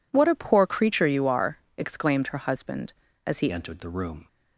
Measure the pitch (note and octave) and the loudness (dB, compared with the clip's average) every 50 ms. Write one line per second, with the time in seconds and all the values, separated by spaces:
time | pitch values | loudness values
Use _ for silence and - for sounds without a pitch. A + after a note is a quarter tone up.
0 | _ _ - C4+ D4+ E4+ D#4+ _ - - A#3 G3+ F#3+ - - - A3+ A3 - - | _ _ 2 4 4 4 2 _ 2 4 6 6 6 4 2 0 0 0 2 2
1 | F3 D3 C#3 C#3 C3+ C3+ B2+ B2 - - D#3 _ _ _ _ - - - - - | 2 2 2 2 0 0 0 0 -2 -4 -6 _ _ _ _ -8 -8 -8 -8 -2
2 | - D#3 C#3 C#3 C3 - - C#3 - - C3+ - - - C3+ C3+ A#2+ - _ _ | 0 0 2 2 0 -2 -6 -6 -4 -4 -4 -4 -6 -10 -10 -10 -10 -12 _ _
3 | _ _ _ _ _ - D3 - D3+ A#2+ F2 E2+ E2 - E2 F2 - E2+ E2+ F#2 | _ _ _ _ _ -6 -2 -2 -2 -2 -2 -4 -8 -10 -14 -12 -12 -8 -6 -6
4 | F#2 E2+ D#2 D#2 - _ _ _ _ _ _ | -6 -6 -8 -12 -16 _ _ _ _ _ _